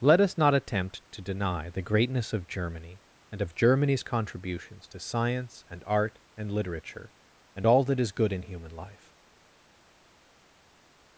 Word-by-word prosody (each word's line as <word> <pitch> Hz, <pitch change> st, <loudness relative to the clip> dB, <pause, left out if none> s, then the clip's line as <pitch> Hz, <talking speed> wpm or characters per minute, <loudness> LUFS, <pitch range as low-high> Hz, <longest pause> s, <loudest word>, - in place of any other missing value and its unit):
Let 155 Hz, +6 st, +9 dB
us 200 Hz, -2 st, +4 dB
not 145 Hz, -3 st, +6 dB
attempt 100 Hz, -8 st, -2 dB
to -, -, -12 dB
deny 90 Hz, -3 st, -3 dB
the 90 Hz, +2 st, -6 dB
greatness 115 Hz, +5 st, +1 dB
of 95 Hz, -5 st, -3 dB
Germany 85 Hz, +1 st, -8 dB, 0.3 s
and 105 Hz, -, -10 dB
of 95 Hz, -5 st, -3 dB
Germany's 135 Hz, +6 st, +4 dB
contributions 95 Hz, -7 st, -6 dB
to -, -, -15 dB
science 120 Hz, +1 st, -3 dB
and 85 Hz, 0 st, -13 dB
art 105 Hz, +1 st, +1 dB, 0.2 s
and 105 Hz, -1 st, -7 dB
literature 90 Hz, -6 st, -6 dB, 0.4 s
and 95 Hz, +3 st, -1 dB
all 125 Hz, +4 st, +8 dB
that 135 Hz, 0 st, 0 dB
is 115 Hz, -5 st, +1 dB
good 110 Hz, -1 st, +1 dB
in 90 Hz, -1 st, -4 dB
human 85 Hz, -4 st, -13 dB
life. 85 Hz, +5 st, -16 dB
105 Hz, 150 wpm, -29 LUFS, 90-120 Hz, 0.4 s, Let